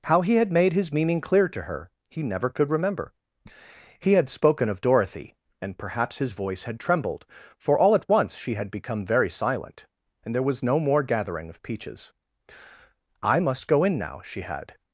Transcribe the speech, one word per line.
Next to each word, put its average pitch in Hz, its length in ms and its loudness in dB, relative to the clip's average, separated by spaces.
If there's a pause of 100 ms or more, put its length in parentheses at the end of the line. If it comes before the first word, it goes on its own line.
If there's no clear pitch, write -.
How 170 160 4
he 214 160 2
had 226 140 2
made 175 220 4
his 175 180 0
meaning 160 300 0
clear 190 280 2
to 101 120 -8
her 80 300 -10 (180)
he 160 140 -8
never 110 260 -2
could 143 220 0
remember. 165 420 -2 (880)
He 196 140 4
had 165 160 4
spoken 147 380 2
of 101 140 -4
Dorothy, 110 540 0 (260)
and 95 160 -8
perhaps 117 400 -6
his 131 160 -4
voice 95 300 -6
had 117 160 -10
trembled, 127 440 -2 (360)
for - 180 2
all 196 160 6
at - 160 0
once 185 260 2
she 120 200 -6
had 104 160 -6
become 107 340 -6
very 110 240 2
silent, - 560 -6 (380)
and 113 100 -6
there 123 80 0
was 131 240 -2
no 131 160 2
more 147 240 0
gathering 90 460 -4
of - 120 -20
peaches. - 520 -10 (1080)
"I 113 180 2
must 139 280 -2
go 151 160 4
in 190 140 0
now," 76 240 -8
she - 180 -10
had 80 360 -10 (180)